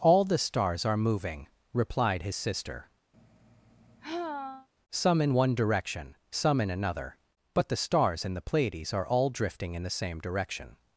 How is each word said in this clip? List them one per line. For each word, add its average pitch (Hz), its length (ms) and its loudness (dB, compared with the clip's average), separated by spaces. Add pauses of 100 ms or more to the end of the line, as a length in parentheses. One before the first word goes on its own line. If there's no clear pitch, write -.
"All 180 220 8
the 185 140 2
stars 90 440 0
are 107 140 2
moving," 95 500 -2 (260)
replied 110 500 0
his 95 120 -4
sister. - 540 -6 (2000)
"Some 170 320 2
in 143 140 2
one 127 240 4
direction, 101 600 -2 (140)
some 143 300 2
in 98 100 0
another; 90 480 -4 (340)
but - 160 2
the 127 60 0
stars 110 500 0
in 92 100 -4
the 87 80 -6
Pleiades 104 500 -2
are 98 160 -2
all 127 200 2
drifting 95 460 -4
in 85 80 -4
the 90 80 -4
same 85 300 -4
direction. - 580 -6 (200)